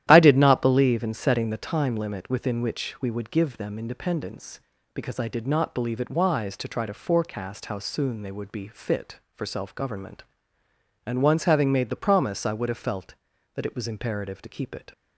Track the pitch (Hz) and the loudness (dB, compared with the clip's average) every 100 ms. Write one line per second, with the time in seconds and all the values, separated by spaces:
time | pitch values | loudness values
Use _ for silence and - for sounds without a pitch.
0 | - 165 160 131 139 131 135 131 135 117 | 10 10 10 8 6 6 4 4 4 2
1 | 113 113 - 120 113 107 - 160 139 110 | -2 -2 0 0 0 -4 -4 -2 0 -2
2 | 107 101 - 127 127 117 120 - - - | -2 -4 -4 -2 0 0 -2 -4 -10 -4
3 | 123 117 117 160 160 - 104 107 113 127 | -4 -4 -2 0 0 -2 -8 -6 -6 -6
4 | 180 170 113 - - - _ _ _ - | -2 -2 -4 -10 -18 -20 _ _ _ -8
5 | 123 120 117 117 117 156 165 - 120 113 | -6 -4 -4 -4 -2 0 0 -2 -4 -4
6 | 123 147 185 135 101 - 127 - 110 107 | -4 0 0 0 -4 -8 -8 -6 -6 -8
7 | - 170 165 - 95 101 - 104 - - | 0 0 0 -8 -10 -12 -8 -8 -6 -2
8 | 139 113 101 98 101 107 101 - - - | -2 -2 -8 -8 -8 -8 -10 -12 -4 -4
9 | - - _ _ 107 107 98 - 135 101 | -4 -20 _ _ -6 -6 -8 -8 -6 -6
10 | 95 - - _ _ _ _ _ _ _ | -10 -16 -20 _ _ _ _ _ _ _
11 | - 127 143 160 - 151 139 135 117 - | -6 2 4 4 4 4 4 2 0 -2
12 | - 196 120 98 113 107 120 117 - 98 | 2 2 2 -2 -4 -2 -4 -4 -4 -4
13 | - - _ _ _ - - 131 113 107 | -8 -20 _ _ _ -8 -6 -6 -8 -4
14 | 120 104 95 98 - - - - - _ | -4 -4 -6 -10 -12 -8 -8 -8 -14 _
15 | _ | _